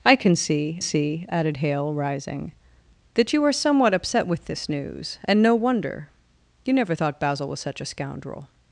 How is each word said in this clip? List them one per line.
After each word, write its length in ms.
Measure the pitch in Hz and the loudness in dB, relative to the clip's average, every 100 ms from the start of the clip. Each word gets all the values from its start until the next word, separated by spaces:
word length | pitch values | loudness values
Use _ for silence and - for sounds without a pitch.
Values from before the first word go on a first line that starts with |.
I 120 | 208 | 6
can 200 | 269 196 | 4 4
see 460 | 170 - 151 151 170 | 2 2 -2 -2 -6
see," 460 | - 156 147 160 180 | -2 -2 0 -4 -4
added 280 | 170 156 143 | -2 -2 0
Hale, 340 | 147 143 147 | -2 0 -2
rising, 600 | 147 143 139 - 143 160 - _ _ _ _ _ | -2 -4 -4 -6 -8 -10 -14 _ _ _ _ _
"that 180 | - 240 | 0 2
you 100 | 302 | 4
are 80 | 294 | 2
somewhat 420 | 277 302 277 240 | 2 2 4 4
upset 320 | 185 - 240 180 | 2 0 0 0
with 180 | 170 | -2
this 240 | - - - | -4 -8 -4
news, 480 | 147 139 - 156 - | -4 -4 -10 -12 -8
and 160 | - 208 | 2 6
no 140 | 220 | 6
wonder. 540 | 233 240 240 139 - 151 _ _ _ _ _ | 4 2 -2 -4 -8 -14 _ _ _ _ _
You 100 | - | 0
never 200 | 262 165 | 0 2
thought 300 | 160 156 143 | 0 -2 0
Basil 260 | 147 143 143 | -2 -2 -6
was 140 | 143 | -6
such 180 | 143 - | -8 -8
a 60 | |
scoundrel." 640 | 139 - 139 139 - - 139 _ _ | -10 -8 -8 -8 -10 -12 -16 _ _